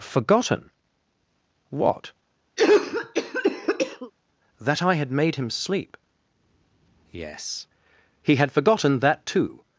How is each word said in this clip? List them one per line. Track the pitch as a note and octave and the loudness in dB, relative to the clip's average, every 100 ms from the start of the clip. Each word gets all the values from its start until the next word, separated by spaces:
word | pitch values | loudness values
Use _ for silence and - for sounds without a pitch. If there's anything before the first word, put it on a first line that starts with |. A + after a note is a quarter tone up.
"Forgotten? | - C#3 A2+ A3 A#3 - - _ _ _ _ _ _ _ _ _ _ | -2 -4 4 2 4 -4 -4 _ _ _ _ _ _ _ _ _ _
What? | C#3+ - - - _ _ _ _ - G#4+ G#4 - G#4 - - - B4 - - - A4+ - - A#3+ _ _ _ _ _ | 0 0 0 -10 _ _ _ _ 0 4 4 4 -8 -6 -8 -6 -2 -2 -2 -4 -2 -4 -6 -16 _ _ _ _ _
That | A2 D#3 | -2 0
I | F3+ E3 | 2 0
had | C#3 | 0
made | C3+ D#3+ D3 | 0 0 0
him | A#2 | -6
sleep?" | - - F#3 - - _ _ _ _ _ _ _ _ _ _ _ | -6 -4 -6 -6 -18 _ _ _ _ _ _ _ _ _ _ _
"Yes. | E2+ D#2 D2+ - - - _ _ _ _ _ | -14 -12 -12 -12 -12 -14 _ _ _ _ _
He | - C#3 | 0 2
had | C#3+ | 2
forgotten | - C#3+ A3 D3 C3+ | 2 2 2 2 2
that | C3+ - | 2 0
too." | - G3 G#2+ - _ | -2 -2 -2 -6 _